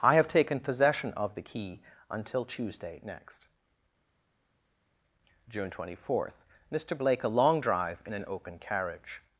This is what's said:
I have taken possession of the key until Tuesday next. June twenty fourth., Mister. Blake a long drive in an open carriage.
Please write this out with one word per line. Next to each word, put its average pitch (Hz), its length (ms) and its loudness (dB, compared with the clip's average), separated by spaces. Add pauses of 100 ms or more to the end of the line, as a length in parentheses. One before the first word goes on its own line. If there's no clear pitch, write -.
I 131 120 8
have 160 120 8
taken 147 320 4
possession 135 540 2
of 104 220 -4
the - 80 -10
key 98 400 -8 (280)
until 110 360 -4
Tuesday 90 580 -8
next. - 460 -16 (2000)
June 101 220 -4
twenty 90 320 -10
fourth., - 420 -4 (280)
Mister. 156 240 -4
Blake 135 260 2
a 120 60 0
long 135 320 6
drive 90 460 0
in 113 80 -8
an 101 120 -6
open 90 320 -10
carriage. 90 640 -4 (180)